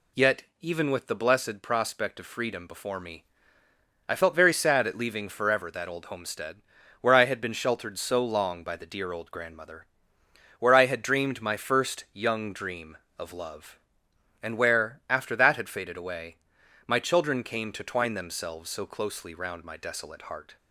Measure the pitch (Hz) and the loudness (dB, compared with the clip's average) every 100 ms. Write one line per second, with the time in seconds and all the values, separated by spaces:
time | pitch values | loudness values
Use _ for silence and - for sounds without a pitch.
0 | _ - 131 131 _ _ 160 160 147 135 | _ 2 4 4 _ _ -4 0 0 0
1 | - 107 117 127 - 101 - 117 110 - | -2 0 4 4 2 -10 -2 -2 -2 -4
2 | 101 - - - 117 95 85 - 101 95 | -8 -8 -14 -8 -6 -6 -12 -12 -8 -8
3 | 87 80 _ _ _ _ _ _ _ _ | -10 -16 _ _ _ _ _ _ _ _
4 | - - 185 160 180 160 160 135 110 110 | -6 2 2 6 4 6 4 4 2 -2
5 | 120 107 101 - 107 107 87 87 87 87 | -4 -4 -8 -2 0 0 -2 -8 -8 -10
6 | - 92 85 - 78 95 _ _ - _ | -10 -12 -10 -10 -10 -12 _ _ -20 _
7 | 120 131 123 123 117 110 131 117 110 95 | 6 8 8 2 -4 -2 0 0 -4 -8
8 | - 123 123 107 95 87 85 85 87 98 | 0 0 2 0 0 -4 -8 -8 -8 -8
9 | 92 85 82 87 82 80 78 80 _ _ | -6 -8 -10 -12 -12 -14 -16 -18 _ _
10 | _ _ _ _ _ _ 120 131 131 127 | _ _ _ _ _ _ 8 8 8 2
11 | 107 135 139 127 110 104 - 131 131 - | 0 0 0 -2 -2 -4 2 2 2 -6
12 | - 98 113 110 107 92 95 87 78 78 | -12 -2 0 0 -4 -6 -8 -8 -14 -20
13 | _ - 85 87 82 78 - - _ _ | _ -12 -12 -10 -10 -12 -20 -20 _ _
14 | _ _ _ _ 110 113 120 117 110 135 | _ _ _ _ -8 4 6 6 2 -6
15 | - 131 - 117 131 147 104 104 90 87 | -2 -2 0 4 4 4 -6 -8 -8 -10
16 | 90 85 82 _ _ _ _ _ - 120 | -8 -8 -12 _ _ _ _ _ 0 0
17 | - 175 151 131 113 113 110 - - 123 | 4 2 2 -4 -4 -8 -8 -10 -4 -2
18 | 120 101 87 - 85 80 82 - 98 - | 0 -2 -8 -8 -8 -10 -10 -10 -8 -6
19 | 104 - 87 82 90 87 80 78 87 - | -6 -6 -14 -8 -8 -8 -12 -12 -10 -10
20 | 76 78 - 78 73 - _ | -12 -16 -12 -12 -14 -20 _